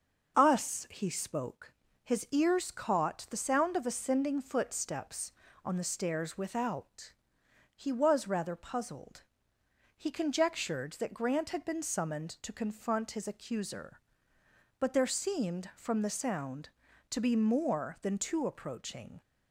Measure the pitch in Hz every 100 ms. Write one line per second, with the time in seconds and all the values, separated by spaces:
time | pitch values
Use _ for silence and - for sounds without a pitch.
0 | _ _ _ - 294 254 - - - -
1 | 185 - - 151 123 - - _ _ _
2 | - 233 - 285 330 359 - - - 185
3 | 156 - - 226 - 269 339 349 247 -
4 | - 262 277 277 - 254 - - - 143
5 | - - - _ - - - 180 170 -
6 | 180 160 160 - 190 233 240 143 - -
7 | - _ _ _ _ _ _ _ 277 240
8 | 302 285 196 185 165 170 - 247 226 139
9 | - - _ _ _ _ _ _ _ _
10 | 311 - 311 285 330 330 - 147 139 -
11 | 226 - 233 285 320 349 - 320 311 -
12 | 160 151 160 - - - 214 214 - 220
13 | 220 214 202 - - 226 190 98 78 -
14 | _ _ _ _ _ _ _ _ 262 269
15 | 262 - - 392 185 175 185 - - 220
16 | 208 - 262 175 139 135 - _ _ -
17 | _ - 247 233 220 247 320 156 131 -
18 | 196 196 - 320 233 - 151 120 - 131
19 | - - _ _ _